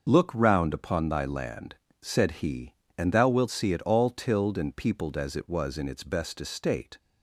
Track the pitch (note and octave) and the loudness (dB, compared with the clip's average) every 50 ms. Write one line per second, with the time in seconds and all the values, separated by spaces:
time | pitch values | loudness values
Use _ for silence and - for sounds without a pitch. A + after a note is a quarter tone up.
0 | _ - A#2+ F3 F3 - - A2+ A#2 A2 G2+ F2+ E2+ D#2 D2 - - - F#2+ E2 | _ 6 6 6 6 4 0 4 6 6 6 6 4 2 -2 -4 -4 -2 0 0
1 | D#2+ D#2 D2+ D2+ C#2 C2+ C#2 C2+ B1+ A#1+ A1 - - - - _ _ _ _ _ | 0 0 0 -2 -2 -2 -4 -6 -6 -8 -10 -12 -14 -16 -16 _ _ _ _ _
2 | - - - C3 G#2 E2 D#2 - - D#2 C2+ B1 B1 B1+ _ _ _ _ _ - | -12 -2 2 2 2 2 0 -4 -6 -6 -6 -6 -10 -12 _ _ _ _ _ -2
3 | F2 F2+ E2+ A2 B2 C3 B2 B2 B2+ A2+ - - - G2+ F2+ D#2+ - - A2 A2+ | -2 2 4 4 4 4 4 2 0 0 -2 -2 0 0 0 0 0 2 2 4
4 | B2 B2 - - - C3 A2 G2+ G2+ G#2 G2 F#2+ D2+ D2 - - - A#2 G2+ - | 4 2 -2 -4 -2 0 0 2 2 0 -2 -2 -4 -4 -6 -2 -2 -2 -2 -2
5 | F2 D#2 C#2 D2 C#2+ C#2 C#2 D2 - - E2+ E2+ D2 C#2 C2+ D2+ C#2+ C#2 C2 - | -4 -4 -4 -4 -6 -4 -6 -8 -6 -4 -4 -2 -2 -2 -4 -6 -6 -6 -6 -10
6 | - C#2+ F#2+ E2+ E2 - - - D2 - - - - E3+ A2+ C2+ A#1 _ - - | -8 -4 -4 -4 -4 -6 -10 -10 -10 -10 -10 -6 -2 -2 -2 -2 -6 _ -20 -20
7 | _ _ _ _ | _ _ _ _